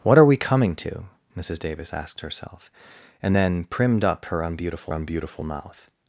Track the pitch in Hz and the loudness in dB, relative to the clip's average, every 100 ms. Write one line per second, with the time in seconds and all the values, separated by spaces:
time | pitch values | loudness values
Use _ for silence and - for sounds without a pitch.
0 | - 139 147 135 - 131 110 82 - 85 | 8 8 8 6 2 2 2 0 -8 -10
1 | 92 _ _ - 90 85 82 78 80 78 | -14 _ _ -10 -8 -6 -8 -8 -8 -10
2 | 78 - 78 - - - - _ - - | -10 -12 -10 -10 -10 -18 -20 _ -20 -20
3 | - _ 98 95 92 87 85 - 123 113 | -20 _ 0 2 2 0 -4 0 2 2
4 | 101 - - 85 82 82 87 80 - 80 | 2 -2 -4 -4 -4 -4 -6 -8 -8 -6
5 | 78 82 80 - 78 73 - - _ _ | -4 -6 -6 -10 -8 -8 -12 -20 _ _